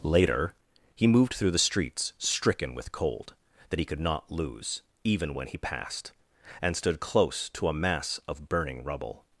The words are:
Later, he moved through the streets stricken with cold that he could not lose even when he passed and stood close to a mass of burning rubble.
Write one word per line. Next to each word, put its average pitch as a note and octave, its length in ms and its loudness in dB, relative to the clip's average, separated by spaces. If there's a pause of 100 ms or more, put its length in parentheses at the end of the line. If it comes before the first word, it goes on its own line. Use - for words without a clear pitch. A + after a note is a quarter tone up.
Later, D#2 520 4 (400)
he A2+ 100 4
moved A#2+ 300 6
through G2 160 2
the E2+ 80 2
streets - 580 0
stricken - 560 -2
with B1 180 -10
cold - 440 -4 (340)
that - 100 -2
he D#2+ 60 0
could D2+ 140 -6
not D#2+ 320 -2
lose C#2+ 500 -4 (220)
even E2+ 300 0
when C2 140 -6
he - 100 -10
passed - 560 -8 (480)
and F2 140 0
stood E2 240 0
close - 500 2
to - 180 -2
a D#2+ 60 2
mass D#2+ 540 -2
of D2+ 220 -10
burning C#2 340 -2
rubble. C2 420 -8 (160)